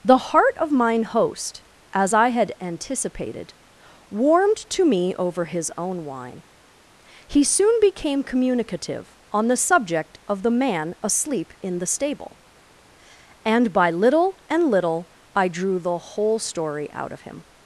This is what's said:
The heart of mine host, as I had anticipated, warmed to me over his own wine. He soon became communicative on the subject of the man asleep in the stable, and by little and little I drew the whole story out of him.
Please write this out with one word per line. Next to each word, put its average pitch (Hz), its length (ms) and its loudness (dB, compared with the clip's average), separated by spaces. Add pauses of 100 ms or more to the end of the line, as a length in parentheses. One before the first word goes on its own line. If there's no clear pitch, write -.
The 254 140 8
heart 392 400 4
of 320 140 -2
mine 233 320 2
host, - 580 -2 (320)
as 196 180 2
I 226 180 4
had 233 300 0
anticipated, 170 920 -8 (560)
warmed 330 480 4 (140)
to - 120 0
me 185 320 2
over 175 300 -4
his 170 320 -6
own 175 280 -6
wine. 131 360 -14 (840)
He 285 160 4
soon 403 360 2
became 302 440 0
communicative 240 920 -4 (180)
on 214 160 0
the 247 80 2
subject 175 600 -2 (100)
of 196 140 -4
the 226 80 0
man 220 540 -2
asleep 214 580 -4
in 180 160 -6
the 175 80 -4
stable, - 540 -6 (1040)
and 226 260 2
by 175 200 4
little 269 480 2 (100)
and 320 220 2
little 175 380 0 (260)
I 190 120 2
drew 185 300 -2
the 175 200 -2
whole 214 420 -2
story 151 520 -6
out 135 200 -10
of 139 100 -16
him. - 220 -18 (220)